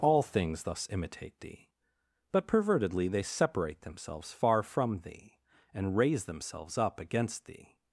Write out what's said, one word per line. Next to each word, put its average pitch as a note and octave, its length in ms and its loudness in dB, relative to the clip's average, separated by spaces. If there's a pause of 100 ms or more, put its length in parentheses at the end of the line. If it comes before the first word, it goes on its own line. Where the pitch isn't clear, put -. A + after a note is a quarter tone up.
All D3+ 200 6
things E2 440 0
thus - 260 -6
imitate - 500 -6
thee - 300 -16 (640)
but F#3+ 160 0
pervertedly A2 640 2
they G2+ 120 2
separate F2 600 -2
themselves - 500 -12
far A2+ 300 4
from A2+ 380 -2
thee - 400 -18 (340)
and F#2+ 220 0
raise C3+ 300 2
themselves D#2+ 540 -10
up A2 220 0
against A2+ 440 -2
thee. - 340 -20 (140)